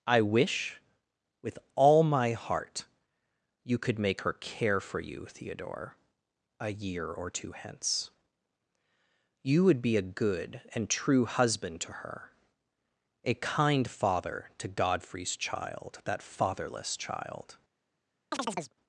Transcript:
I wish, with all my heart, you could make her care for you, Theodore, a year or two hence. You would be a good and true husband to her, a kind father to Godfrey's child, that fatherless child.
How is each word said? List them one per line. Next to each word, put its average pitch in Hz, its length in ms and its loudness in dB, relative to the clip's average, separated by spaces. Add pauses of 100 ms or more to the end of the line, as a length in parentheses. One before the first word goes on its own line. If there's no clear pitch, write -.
I 120 140 6
wish, 110 600 2 (600)
with 120 160 -8 (160)
all 147 260 8
my 143 300 4
heart, - 540 -4 (760)
you 120 140 0
could 110 220 0
make 98 220 0
her 87 140 -2
care - 460 0
for 87 220 -4
you, - 280 -10
Theodore, - 680 -10 (640)
a 110 80 -4
year 92 400 -4
or 90 200 -6
two - 220 -8
hence. - 600 -6 (1300)
You 151 220 4
would 151 160 6
be 117 160 4
a 98 60 4
good 92 580 -2 (120)
and 110 160 -4
true 131 360 4
husband 104 560 0
to - 120 -10
her, - 380 -12 (920)
a 120 100 2
kind 143 560 2
father 90 680 -2
to - 100 -8
Godfrey's 90 680 -2
child, - 720 -8
that - 180 -4
fatherless - 720 -4
child. - 640 -10 (1300)